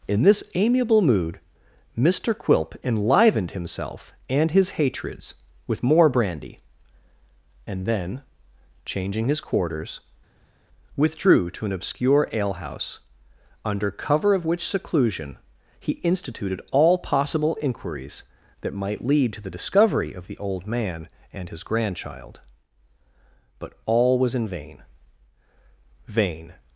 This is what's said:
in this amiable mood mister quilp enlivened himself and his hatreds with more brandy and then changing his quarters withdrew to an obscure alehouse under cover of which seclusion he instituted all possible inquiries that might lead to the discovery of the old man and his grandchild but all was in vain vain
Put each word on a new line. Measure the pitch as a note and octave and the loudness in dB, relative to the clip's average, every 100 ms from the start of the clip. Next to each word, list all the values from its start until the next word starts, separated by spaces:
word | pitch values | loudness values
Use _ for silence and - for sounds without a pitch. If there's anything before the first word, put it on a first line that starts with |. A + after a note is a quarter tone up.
| - | 0
in | G2+ | 4
this | D#3+ G#3 - | 6 4 0
amiable | F3 A3+ B3 A#3 A3 | 0 2 2 4 4
mood | E3 G#2 E2 E2 _ _ _ _ _ | 6 4 2 -6 _ _ _ _ _
mister | - C#3 F#3 - | 0 2 2 -2
quilp | G#3+ - G2+ D#2+ - | -2 2 2 2 -6
enlivened | - A2 G#2 D#3 A3+ C3 F2 | -2 0 2 6 4 4 -2
himself | G2 E2+ - D2+ - - - - | -4 -6 -6 -8 -10 -16 -20 -2
and | C3+ D#3+ | 0 4
his | F3+ F#3+ | 2 2
hatreds | - C#3 - - - - - - - - | 0 -2 -2 -8 -10 -16 -18 -20 -18 -6
with | A2 | -2
more | B2 D#3+ D#3+ | 4 6 6
brandy | B2+ G2+ D#2+ A#1+ - _ _ _ - _ _ _ _ _ _ - | 4 0 -2 -10 -16 _ _ _ -20 _ _ _ _ _ _ -8
and | F#2+ | -4
then | F#2+ G#2+ F2 B2+ - _ _ _ _ _ | 0 0 -2 -8 -12 _ _ _ _ _
changing | - G2 F#2+ G#2 A#2 | -8 -4 -2 -2 0
his | D3 | -2
quarters | - G#2+ E2+ D#2+ D#2 - _ _ _ _ _ _ _ _ _ | 0 0 0 -4 -8 -12 _ _ _ _ _ _ _ _ _
withdrew | - D3+ - G3 C#3 F2 | -2 -2 2 4 6 4
to | - | -4
an | G#2+ | -4
obscure | F#2+ - - B2+ C#3+ - | -4 -6 -2 2 2 2
alehouse | A2 G2+ F#2 D2+ C#2 - - _ _ _ _ _ _ | -2 -2 -4 -8 -8 -10 -10 _ _ _ _ _ _
under | G#2+ G2+ G2+ | -4 -2 -2
cover | - - D3+ G3+ | -4 0 2 2
of | G3 | 0
which | D#3+ E3+ - | 0 -4 -4
seclusion | F#3+ - D#3+ A#2+ F#2+ C#2+ - _ _ _ _ | -6 0 2 2 0 -10 -14 _ _ _ _
he | - | -6
instituted | - E3+ F#3 - - G2 F#2 - | -2 0 -2 -4 -6 -4 -4 0
all | C#3 E3 F3+ | 4 4 2
possible | - C#3 D3 D#3 D3+ - | 0 -2 0 -2 -2 -2
inquiries | C#3 A#2 F2+ C#2+ C2+ - - _ _ _ | -4 -4 -8 -8 -10 -14 -16 _ _ _
that | F#2 | -8
might | E2+ G2 G#2 | -4 -4 -4
lead | B2 D3+ B2 | 0 2 0
to | G#2 | -4
the | G2+ | -10
discovery | F2+ - G3 A3 C3+ D#2 | -8 0 2 4 2 -2
of | F#2 F2 | -8 -12
the | - | -8
old | G2 F#2+ G2 | -4 -4 -4
man | A#2+ G2+ E2 D#2+ _ _ | -2 -2 -6 -12 _ _
and | - F2 | -12 -10
his | E2 | -12
grandchild | - A2+ A2 F2 - B1+ A#1 - - _ _ _ _ _ _ _ _ _ _ _ | -4 -2 -2 -4 -10 -12 -16 -20 -20 _ _ _ _ _ _ _ _ _ _ _
but | E2 _ | -14 _
all | - A#2 B2 B2+ | 0 2 4 4
was | B2+ | 2
in | A#2+ A2 | 0 -4
vain | F2 D2+ D2+ - - - _ _ _ _ _ _ _ _ _ - | -6 -10 -18 -20 -20 -20 _ _ _ _ _ _ _ _ _ -4
vain | G#2+ G2 D#2+ D#2+ - _ | 0 0 -2 -14 -20 _